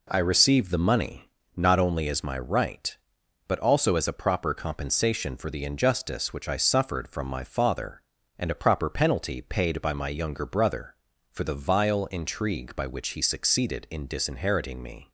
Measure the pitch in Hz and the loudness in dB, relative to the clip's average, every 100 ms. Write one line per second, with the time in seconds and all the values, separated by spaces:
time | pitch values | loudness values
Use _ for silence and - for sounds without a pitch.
0 | - 95 90 90 - 135 95 87 90 120 | -2 0 2 6 6 6 4 2 4 4
1 | 73 - - _ _ - 90 92 90 82 | 2 -8 -18 _ _ 2 4 6 4 2
2 | 73 71 73 65 64 107 87 - - - | 0 -2 -4 -6 0 0 0 -4 -12 -12
3 | _ _ _ _ - 92 113 139 - 85 | _ _ _ _ -4 0 2 4 4 2
4 | 80 - 98 90 78 - 82 76 71 - | 0 0 0 0 -2 -2 -4 -4 -2 0
5 | 113 113 - 64 120 - - 143 127 123 | 0 0 -6 -6 -6 -6 -6 2 2 2
6 | - 113 - 73 - 69 - - - 65 | -4 -6 -6 -6 -4 0 2 2 0 -4
7 | - - 67 65 65 - 120 71 53 - | -4 -6 -4 -6 -4 0 2 0 -6 -12
8 | _ _ _ - 85 78 123 101 80 - | _ _ _ -6 -4 2 2 2 0 2
9 | 160 117 - 67 - - 87 73 78 71 | 2 2 -2 -8 -4 0 0 0 -2 -2
10 | 71 73 80 71 71 98 110 64 60 _ | -4 -4 -4 -4 -4 0 0 0 -10 _
11 | _ _ _ - 78 71 69 95 104 104 | _ _ _ -6 -4 -2 2 2 4 0
12 | 98 90 78 - 107 78 62 - 67 65 | -2 -4 -6 -2 -2 -2 -6 -6 -6 -6
13 | - 76 - - - - 120 65 - 80 | -8 -2 -2 0 0 0 0 -4 -6 -8
14 | 67 71 - 67 92 95 - 64 60 55 | -6 -4 -4 -2 0 0 -2 -8 -10 -14
15 | - | -18